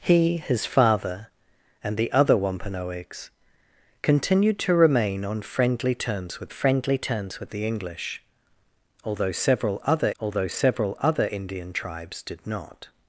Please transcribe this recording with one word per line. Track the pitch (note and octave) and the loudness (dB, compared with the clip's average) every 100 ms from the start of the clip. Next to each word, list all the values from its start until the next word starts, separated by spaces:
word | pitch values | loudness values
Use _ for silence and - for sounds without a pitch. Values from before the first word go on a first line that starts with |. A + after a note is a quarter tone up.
He, | - E3+ E3 E3+ | 4 4 4 0
his | - B2 | -2 -2
father, | - - A#2 G#2+ F#2 F#2 G#2+ _ _ _ _ _ | 2 4 6 4 -2 -8 -12 _ _ _ _ _
and | G#2+ | -4
the | G#2+ A#2 | -2 2
other | C3 C#3 | 2 4
Wampanoags | A2+ G2 F#2+ G2+ F#2+ F2+ F2+ F2 - - _ _ _ _ _ _ _ | 4 2 -2 -4 -4 -6 -8 -10 -16 -18 _ _ _ _ _ _ _
continued | - D3 - F#3+ G#3 G#3 | 2 2 4 2 2 0
to | - | 0
remain | E3+ E3 C3 G#2 G2 | 6 6 6 0 -2
on | G2+ G#2+ | -4 -4
friendly | - - B2 B2 C3 | -4 0 0 2 -2
terms | B2 - G2+ F2+ - | -2 -2 -4 -6 -10
with | F#2+ | -12
friendly | - C3+ C3 C3 C3+ | -2 2 2 0 -2
terms | - A2+ G2 - | -2 -4 -4 -10
with | G2+ | -8
the | G#2 G#2+ | -4 -2
English, | A2+ F2+ F2 - - _ _ _ _ _ _ _ _ A2 | -4 -6 -8 -10 -10 _ _ _ _ _ _ _ _ -6
although | G#2 F#2+ | 0 -2
several | F2+ - B2+ G#2+ G2 - | 0 2 2 0 -2 0
other | D#3 A2 - | 2 0 -2
although | G#2+ G2 F#2+ | -2 -2 -2
several | - A#2 G#2 G2+ - | 2 0 2 -2 0
other | D3 D3+ G#2+ | 0 2 -2
Indian | G#2 F#2+ F#2 F2+ | -2 -6 -8 -8
tribes | F2 F2+ E2 E2+ - | -8 -8 -10 -12 -14
did | - - G#2+ | -12 -10 -6
not. | G#2+ D#2+ - - _ | -6 -6 -18 -20 _